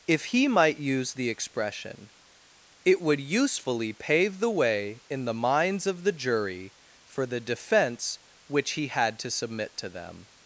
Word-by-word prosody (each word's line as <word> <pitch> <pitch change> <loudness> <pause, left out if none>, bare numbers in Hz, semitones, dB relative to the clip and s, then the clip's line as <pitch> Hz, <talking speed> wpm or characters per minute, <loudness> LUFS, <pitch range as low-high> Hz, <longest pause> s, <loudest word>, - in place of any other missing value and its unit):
If 160 -3 +3
he 255 +3 +4
might 165 - +5
use 135 -2 -1
the 125 -2 -3
expression, 115 - -6 0.7
it 185 0 +6
would 150 -3 +2
usefully 140 - +1
pave 180 - +2
the 230 +2 +1
way 110 - 0
in 135 -3 -5
the 115 - -2
minds 155 - +1
of 180 -3 -2
the 205 +1 +2
jury 105 - -3 0.3
for 135 - -4
the 120 -1 -5
defense 120 - 0 0.3
which 145 0 0
he 150 -2 -3
had 110 -4 0
to 125 - -6
submit 110 -2 -4
to - - -6
them. - - -15
135 Hz, 160 wpm, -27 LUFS, 115-175 Hz, 0.7 s, it